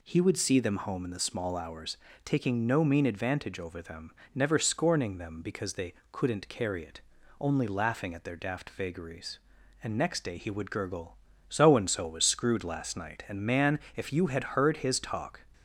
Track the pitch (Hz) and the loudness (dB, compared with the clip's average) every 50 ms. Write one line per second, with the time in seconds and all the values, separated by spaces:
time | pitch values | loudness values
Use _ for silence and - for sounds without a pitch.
0 | _ - - 170 180 190 170 - - - 135 131 117 110 101 95 - 104 95 90 | _ 2 2 4 6 6 4 4 4 4 4 4 4 2 -2 -2 -4 -4 -4 -4
1 | 90 87 87 - - - - 90 90 90 90 87 85 82 82 80 80 - - - | -6 -8 -6 -6 -6 -4 -4 -4 -2 -2 -2 -2 -4 -6 -10 -10 -10 -10 -12 -12
2 | - - - - _ - - 147 - 139 123 120 117 117 131 151 165 143 139 147 | -16 -20 -20 -18 _ -2 -2 0 2 0 0 2 2 4 4 4 6 6 4 4
3 | 143 123 104 98 120 123 143 143 - - 90 - 85 82 87 87 82 - 82 80 | 4 2 0 0 0 0 0 0 -2 -6 -8 -8 -10 -10 -10 -12 -12 -12 -14 -14
4 | 80 80 - - - - _ 127 135 147 160 143 - - - - 156 165 170 151 | -14 -16 -18 -20 -20 -10 _ 0 2 4 4 2 2 0 0 2 4 4 4 4
5 | 127 104 95 87 87 80 80 82 82 - - - 110 95 - - 92 85 - - | 2 0 -4 -6 -8 -10 -10 -8 -8 -8 -8 -6 -8 -6 -4 -6 -8 -8 -10 -18
6 | _ _ - - - 127 113 101 - - - - 120 107 98 87 78 - - - | _ _ -4 -2 0 0 0 -2 -6 -12 -6 -4 -2 -2 -2 -4 -8 -12 -16 -20
7 | - - - - - - - - - 143 143 135 123 104 98 98 107 113 113 - | -20 -20 -20 -20 -20 -20 -12 -4 0 2 2 2 2 0 0 0 0 0 0 -2
8 | - 92 82 85 _ - 87 82 - 95 92 90 - - - - 98 90 87 92 | -6 -8 -8 -10 _ -12 -10 -8 -6 -6 -6 -8 -10 -16 -8 -6 -6 -4 -4 -8
9 | 85 82 82 85 - - - - _ _ - - - - - - - 120 107 110 | -12 -12 -14 -12 -12 -12 -12 -12 _ _ -20 -20 -20 -20 -20 -10 -8 -4 -2 0
10 | 156 180 - - - 98 87 87 - 110 98 104 101 98 - 110 98 90 92 85 | -2 -2 -2 -6 -8 -6 -8 -6 -8 -6 -4 -4 -6 -4 -4 -6 -4 -4 -6 -8
11 | 82 - - - - _ - _ _ - - - 147 160 143 117 98 87 - - | -10 -12 -18 -20 -20 _ -20 _ _ -10 4 8 10 10 10 8 6 2 -2 -2
12 | 87 80 80 80 - - - - - 120 117 104 90 85 80 78 - - - - | -4 -6 -2 0 0 0 0 2 2 2 2 2 0 -4 -4 -6 -6 -8 -8 -8
13 | 82 78 76 - - - 101 98 101 110 123 135 143 143 151 147 - - - - | -10 -10 -12 -14 -10 -10 -8 -4 -2 0 2 4 4 2 2 0 -4 -10 -8 -8
14 | 110 - 135 160 185 147 131 135 - - - 131 135 156 156 - - 131 127 - | -6 -2 0 0 0 2 0 -2 -4 0 2 4 4 4 2 2 -2 -2 -2 -2
15 | - - - - 71 - - - - - - _ | -4 -4 -6 -6 -6 -10 -14 -18 -20 -20 -20 _